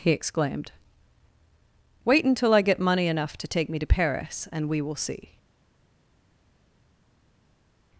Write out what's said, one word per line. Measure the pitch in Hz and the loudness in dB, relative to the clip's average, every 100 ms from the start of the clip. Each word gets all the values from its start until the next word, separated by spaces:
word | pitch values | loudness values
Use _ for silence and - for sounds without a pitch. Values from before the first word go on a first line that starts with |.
he | 170 | 2
exclaimed. | 151 - - 139 143 147 - - _ _ _ _ _ _ _ _ _ _ _ | 0 -2 -2 -2 -4 -10 -18 -20 _ _ _ _ _ _ _ _ _ _ _
"Wait | 220 302 | 2 4
until | 262 254 233 | 4 2 4
I | 214 | 4
get | 202 185 | 4 2
money | 185 180 175 | 2 2 0
enough | 160 151 - | 0 -4 -8
to | - | -6
take | 180 160 | -4 -4
me | 156 | -6
to | |
Paris, | 156 - 160 131 151 - - | 0 2 2 -2 -8 -14 -10
and | 160 151 | -6 -4
we | 151 | -4
will | 143 | -4
see." | 147 - 156 - _ _ _ _ _ _ _ _ _ _ _ _ _ _ _ _ _ _ _ _ _ _ _ _ _ _ | -6 -8 -8 -12 _ _ _ _ _ _ _ _ _ _ _ _ _ _ _ _ _ _ _ _ _ _ _ _ _ _